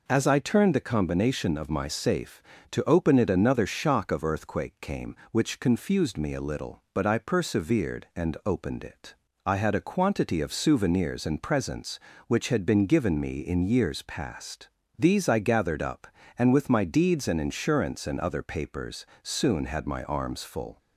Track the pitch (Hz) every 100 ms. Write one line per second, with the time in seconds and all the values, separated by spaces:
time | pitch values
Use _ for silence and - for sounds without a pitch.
0 | - 139 143 143 - 208 202 127 - 113
1 | 85 87 117 - 101 76 76 76 71 -
2 | 127 82 60 - - - _ - 117 170
3 | 165 135 101 92 113 127 95 - 160 127
4 | - 80 80 78 - - 69 _ - 67
5 | 60 - - 113 110 - 131 117 - 196
6 | 151 - 76 67 71 73 64 - _ 98
7 | 98 113 - 180 160 113 82 117 71 60
8 | - - 82 76 104 85 71 60 - _
9 | - - _ _ 95 98 107 95 - -
10 | 190 202 143 85 71 - - 139 95 90
11 | 78 62 - 76 - 147 - 60 - -
12 | - - _ 117 - 117 90 104 95 160
13 | 113 76 69 67 71 90 92 123 90 65
14 | - - 67 - - - - _ _ -
15 | 156 202 170 113 98 113 87 76 71 65
16 | - _ - - 123 139 - 117 90 143
17 | 180 165 110 82 73 - - 151 80 -
18 | - 67 87 78 - - 73 71 60 -
19 | - - - - 151 85 64 76 71 65
20 | 64 71 64 62 - - 57 - _